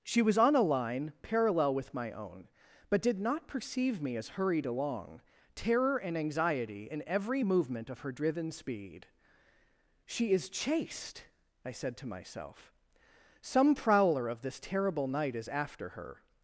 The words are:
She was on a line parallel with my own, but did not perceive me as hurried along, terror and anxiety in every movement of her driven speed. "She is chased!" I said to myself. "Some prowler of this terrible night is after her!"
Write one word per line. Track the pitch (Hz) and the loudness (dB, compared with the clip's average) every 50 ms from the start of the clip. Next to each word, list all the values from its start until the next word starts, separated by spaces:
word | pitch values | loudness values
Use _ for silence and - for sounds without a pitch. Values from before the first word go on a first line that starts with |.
| _ | _
She | - - 233 | 2 2 4
was | 233 220 196 | 6 6 6
on | 220 226 269 302 | 8 8 8 8
a | 269 | 6
line | 214 160 143 131 120 113 123 131 147 156 - _ | 6 6 4 2 2 0 -2 -2 -4 -6 -8 _
parallel | - - 226 226 226 220 180 165 147 143 135 | -6 -2 0 2 4 4 4 4 2 2 2
with | 135 131 - - | 0 -4 -4 -6
my | 127 120 113 | -6 -6 -6
own, | - 107 107 90 87 95 87 - _ _ _ _ - - - _ | -6 -8 -10 -10 -10 -14 -18 -20 _ _ _ _ -20 -20 -2 _
but | 202 196 | 0 2
did | 208 240 226 185 | 4 2 0 2
not | 202 226 277 320 - | 0 -2 -2 -2 -4
perceive | - - 254 - - - 254 254 262 233 170 | -8 -8 -8 -8 -4 -2 0 0 0 0 -2
me | 147 131 120 | -4 -2 -2
as | 113 107 - | -4 -6 -6
hurried | - 196 190 190 175 156 139 | -4 -2 0 2 2 0 0
along, | 131 117 127 143 147 127 104 85 82 80 80 _ _ _ _ _ _ _ | 0 -2 -2 -2 -2 -4 -6 -8 -10 -16 -18 _ _ _ _ _ _ _
terror | - - 226 233 247 262 269 277 | -6 0 2 2 2 2 2 0
and | 247 - 180 165 | -2 -2 -2 -2
anxiety | 160 156 151 139 160 165 170 156 131 117 107 104 101 107 113 | -2 -2 -2 0 0 2 2 2 0 -2 -4 -6 -10 -8 -8
in | 156 151 - | -8 -8 -6
every | - 180 202 196 220 262 277 | -2 -2 -2 0 0 -2 0
movement | 247 190 185 180 156 127 123 113 113 - | 2 4 4 4 2 2 -2 -6 -4 -6
of | 127 - | -8 -8
her | - 139 | -6 -8
driven | 123 - 147 160 151 170 165 160 | -4 0 -2 0 0 0 -4 -6
speed. | 156 - - - 120 104 101 92 78 90 - _ _ _ _ _ _ _ _ _ _ _ _ _ _ _ _ _ _ _ _ | -8 -8 -6 -6 -6 -6 -8 -12 -14 -16 -18 _ _ _ _ _ _ _ _ _ _ _ _ _ _ _ _ _ _ _ _
"She | - - - 233 220 | -10 -4 -4 2 2
is | 190 185 - - | 2 2 2 -4
chased!" | - - - 254 311 330 - - - - - - - - - _ _ _ _ _ _ _ _ | -8 -6 -2 0 0 0 0 -4 -8 -12 -12 -14 -14 -18 -20 _ _ _ _ _ _ _ _
I | 127 | -12
said | 120 - - 131 120 | -8 -6 -6 -6 -6
to | - 139 | -6 -10
myself. | 120 95 92 87 - - 104 78 71 - - - - _ _ _ _ _ _ _ _ _ _ _ _ _ _ | -8 -8 -10 -12 -12 -12 -12 -12 -12 -14 -20 -20 -20 _ _ _ _ _ _ _ _ _ _ _ _ _ _
"Some | - - - 254 269 294 294 | -16 0 2 4 6 6 4
prowler | - - 226 208 202 196 180 156 131 120 | 4 4 4 6 6 6 6 4 2 0
of | 113 117 113 | -2 -4 -4
this | 123 131 - - | -6 -8 -8 -8
terrible | - - 190 196 196 196 165 151 139 | -10 -4 -2 0 0 0 0 -2 -2
night | 131 135 147 156 139 117 | -2 -2 -2 -2 -2 -4
is | 117 113 | -6 -6
after | - 135 143 147 - - - 101 87 | -4 -4 -4 -4 -4 -8 -10 -10 -10
her!" | - - 82 67 - - _ _ _ _ | -8 -10 -12 -12 -14 -16 _ _ _ _